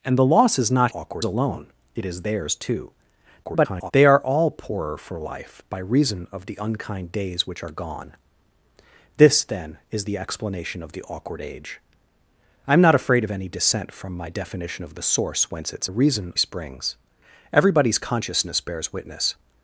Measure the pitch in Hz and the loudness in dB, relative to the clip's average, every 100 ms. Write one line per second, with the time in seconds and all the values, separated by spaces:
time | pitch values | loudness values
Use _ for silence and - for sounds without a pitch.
0 | 131 127 131 175 247 - 110 127 123 87 | 2 4 6 6 6 4 2 4 2 0
1 | 80 85 104 104 135 82 76 _ _ - | -8 -4 -2 0 -2 -4 -10 _ _ -8
2 | 98 87 104 107 73 - - 107 - _ | -6 -4 -2 -2 -4 -6 -4 -4 -6 _
3 | _ _ _ _ - 165 151 92 - 131 | _ _ _ _ -4 0 0 0 2 6
4 | 143 139 131 143 165 - - 101 76 76 | 8 6 4 0 0 -2 -8 -4 -4 -6
5 | - 87 76 67 69 - _ 92 92 127 | -10 -10 -8 -10 -14 -20 _ -8 0 2
6 | 139 95 87 95 92 101 107 107 - 98 | 2 -2 -8 -12 -12 -6 -4 -4 -6 -6
7 | 87 104 98 90 - 87 85 80 82 76 | -4 -4 -4 -4 -6 -6 -10 -8 -8 -10
8 | - - _ _ _ _ _ _ _ _ | -12 -20 _ _ _ _ _ _ _ _
9 | _ - 147 - - 101 80 80 _ 110 | _ 6 8 8 -2 -8 -8 -14 _ -6
10 | 101 98 92 - 107 95 82 90 78 92 | -4 -6 -6 -6 -6 -6 -8 -10 -10 -12
11 | - 80 - 80 73 67 73 - _ _ | -10 -12 -10 -10 -10 -10 -14 -18 _ _
12 | _ _ _ _ _ _ - 151 175 147 | _ _ _ _ _ _ 4 8 8 6
13 | - 123 104 98 92 90 - 107 95 - | 4 2 2 -6 -6 -2 0 0 -4 -12
14 | 95 90 85 90 87 92 87 - 82 80 | -10 -8 -6 -8 -8 -8 -8 -8 -12 -6
15 | - - 92 - - 82 78 - - 98 | -2 -2 -2 -2 -4 -4 -8 -8 -6 2
16 | 143 107 87 - - 92 76 65 - - | 2 2 -4 -2 -2 -2 -8 -8 -10 -10
17 | _ _ _ - _ 160 185 156 127 - | _ _ _ -20 _ 2 4 2 2 -2
18 | - 120 107 - 90 82 - 85 - 95 | -2 -4 -2 -6 -4 -6 -6 -8 -6 -8
19 | - 76 - - _ _ | -10 -6 -6 -6 _ _